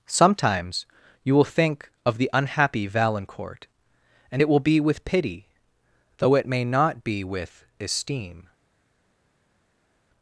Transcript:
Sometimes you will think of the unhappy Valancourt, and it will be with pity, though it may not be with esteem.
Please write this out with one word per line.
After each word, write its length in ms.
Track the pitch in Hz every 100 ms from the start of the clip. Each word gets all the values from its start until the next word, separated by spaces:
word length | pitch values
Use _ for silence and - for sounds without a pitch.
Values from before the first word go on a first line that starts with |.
| -
Sometimes 800 | - 180 208 117 92 87 - - _ _ _
you 120 | 135
will 100 | 139
think 460 | 135 - 160 151 - _
of 120 | 120 110
the 120 | 131
unhappy 540 | 135 135 - 143 113 101
Valancourt, 800 | 110 113 107 98 - 92 90 - _ _ _ _ _ _
and 100 | 135
it 100 | 151
will 100 | 143
be 200 | 143 156
with 260 | 151 147
pity, 420 | - 185 131 85 _ _ _ _ _ _ _ _
though 160 | 131
it 120 | 139 120
may 180 | 127
not 380 | 123 131 156 127
be 220 | 117 101
with 400 | 95 95 85 - _ _
esteem. 680 | 98 - - 139 92 87 90 _ _ _ _ _ _ _ _ _ _ _ _ _ _ _ _ _